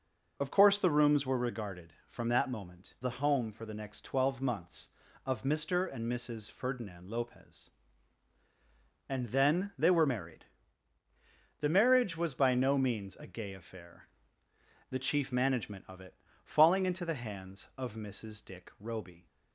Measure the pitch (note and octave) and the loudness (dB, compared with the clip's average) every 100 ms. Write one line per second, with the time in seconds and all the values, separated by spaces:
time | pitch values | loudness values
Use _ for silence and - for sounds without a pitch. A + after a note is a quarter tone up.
0 | _ _ _ _ C3+ - G3+ G3 F3 D3 | _ _ _ _ 0 6 6 6 2 6
1 | D3 D3 C3 C3 A#2+ G#2+ G#2 F2 E2 - | 6 4 2 0 0 -2 -6 -8 -12 -20
2 | _ - A#2 A#2+ C3+ A2+ F2+ F2+ - _ | _ -4 2 2 0 -4 -8 -12 -20 _
3 | B2 - C#3+ C#3 A2+ - G#2+ G#2+ G#2 - | -6 0 2 2 -2 -6 -8 -8 -8 -12
4 | - C3+ C3 B2 C3 G2+ E2+ - - _ | -4 0 0 0 -2 -2 -6 -10 -10 _
5 | - - - B2+ C3+ D#3 - F3+ F#3 B2 | -20 -12 -4 -2 0 -2 0 -2 -2 -4
6 | A#2 A#2+ - A2+ G#2 - C3 B2 G#2 F2 | -2 -2 -4 -8 -8 -6 -4 -4 -8 -10
7 | F2+ A#2 A#2+ F#2 F2 - - _ _ _ | -6 -4 -4 -8 -14 -14 -14 _ _ _
8 | _ _ _ _ _ _ _ _ _ _ | _ _ _ _ _ _ _ _ _ _
9 | - C3 A#2+ B2+ C#3+ E3+ G3+ - D#3+ F3 | -6 -4 0 4 4 4 -2 0 2 4
10 | D3 A2+ E2+ - - _ _ _ _ _ | 4 0 -6 -14 -20 _ _ _ _ _
11 | _ _ _ _ _ _ D3 F3 B3 B3+ | _ _ _ _ _ _ 2 4 6 4
12 | G#3 D#3+ E3+ C3 C3+ B2+ C3 C#3 C3 A2+ | 2 -2 -4 2 4 4 2 2 2 0
13 | G2 - - - G2+ F#2+ - F#2 F2 - | -6 -10 -10 -8 -6 -8 -12 -14 -14 -18
14 | - _ _ _ _ _ _ _ _ B2+ | -20 _ _ _ _ _ _ _ _ -6
15 | - D3 C3+ B2 C3 B2+ - G2 - F2+ | -2 -2 0 0 2 0 -4 -10 -12 -12
16 | F#2 _ _ _ - - D#3+ F#3+ F#3 F3+ | -14 _ _ _ -4 6 6 6 0 -2
17 | E3 C#3 A#2+ G2 F#2+ F#2+ - - B2+ G#2+ | -4 -4 -6 -6 -8 -12 -14 -8 -6 -4
18 | G#2 - A2 G#2 - F2+ - - G#2+ A#2 | -6 -6 -6 -6 -6 -14 -14 -12 -6 -6
19 | F2 F2 _ _ _ | -6 -16 _ _ _